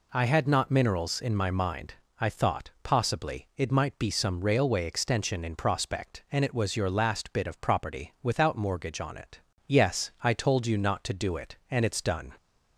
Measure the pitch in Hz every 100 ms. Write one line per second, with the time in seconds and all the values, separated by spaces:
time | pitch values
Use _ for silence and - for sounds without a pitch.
0 | _ 127 120 160 131 139 - 131 120 90
1 | 82 - 123 104 92 92 90 64 - -
2 | _ _ 110 - 196 135 - _ - 131
3 | - 85 76 65 - - 127 135 139 _
4 | 110 - 104 90 101 110 139 101 82 -
5 | - 120 - 90 82 80 117 90 - -
6 | - - _ 143 139 123 101 - 95 98
7 | 113 107 - - 87 - - 101 82 65
8 | - _ 123 117 156 135 101 90 82 -
9 | 80 - - - _ _ - 135 95 -
10 | - _ 117 113 - 131 113 107 101 98
11 | - 95 101 80 - - _ 127 113 -
12 | - 82 65 - _ _ _